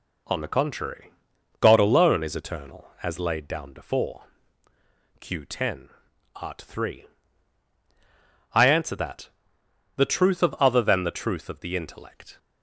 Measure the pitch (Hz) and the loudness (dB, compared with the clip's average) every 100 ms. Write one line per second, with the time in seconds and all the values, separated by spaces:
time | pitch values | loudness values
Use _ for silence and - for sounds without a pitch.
0 | _ _ - 87 76 127 147 - 69 - | _ _ -6 -6 -2 -2 -2 -6 -10 -10
1 | - _ _ _ _ _ 110 110 104 135 | -20 _ _ _ _ _ 8 8 6 4
2 | 175 92 78 78 - 80 69 - - _ | 4 2 -2 -6 -8 -10 -10 -18 -20 _
3 | 90 85 87 80 73 78 69 67 - 135 | -8 -4 -4 -4 -6 -10 -10 -18 -4 -2
4 | 82 - - _ _ _ _ _ _ _ | -2 -8 -20 _ _ _ _ _ _ _
5 | _ _ - 82 71 - 127 71 - _ | _ _ -10 -10 -10 -6 -6 -6 -16 _
6 | _ _ _ - 80 - - - 110 65 | _ _ _ -12 -12 -12 -12 -6 -6 -8
7 | - _ _ _ _ _ _ _ _ _ | -20 _ _ _ _ _ _ _ _ _
8 | _ _ _ _ _ 113 127 160 160 98 | _ _ _ _ _ 4 4 4 0 -6
9 | 78 - - _ _ _ _ _ _ - | -6 -8 -20 _ _ _ _ _ _ -2
10 | 139 - 185 180 170 - 135 123 107 95 | -2 2 0 2 -2 2 2 4 2 2
11 | 87 - 117 87 - 82 90 87 78 - | 0 -4 -4 -4 -6 -12 -6 -6 -6 -14
12 | - _ - - _ _ | -20 _ -20 -20 _ _